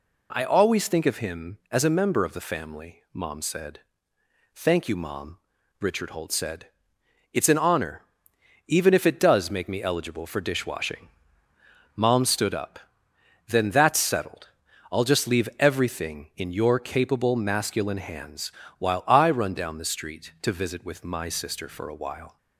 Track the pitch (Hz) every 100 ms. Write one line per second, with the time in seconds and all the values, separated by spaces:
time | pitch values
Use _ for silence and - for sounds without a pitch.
0 | _ _ _ - 131 165 214 220 - 170
1 | 151 - 104 85 82 104 _ 127 156 165
2 | 202 139 87 - - 80 78 76 85 -
3 | _ - 82 76 - 82 76 73 _ _
4 | _ _ _ _ _ - - 175 - 92
5 | 78 71 73 85 _ _ _ _ 101 -
6 | 85 82 80 - 80 82 - _ _ _
7 | _ _ _ 123 - 151 160 170 82 -
8 | _ _ _ _ _ _ - 170 185 185
9 | 170 - 180 113 87 98 90 98 95 87
10 | 82 80 82 107 87 87 - 71 - -
11 | - _ _ _ _ _ _ _ _ -
12 | 110 127 127 - 101 80 73 - - _
13 | _ _ _ _ - 117 107 131 151 -
14 | - 85 - - - _ _ _ - 104
15 | 120 139 - 123 110 - 143 135 123 -
16 | 80 76 73 - 90 90 117 123 - 131
17 | 127 127 123 123 101 104 104 113 101 98
18 | - 78 71 76 - - - _ 92 92
19 | - 131 165 127 98 90 82 78 80 -
20 | 78 78 - _ - 87 92 87 90 -
21 | 87 85 82 - - - 80 - 73 76
22 | 71 71 - _ _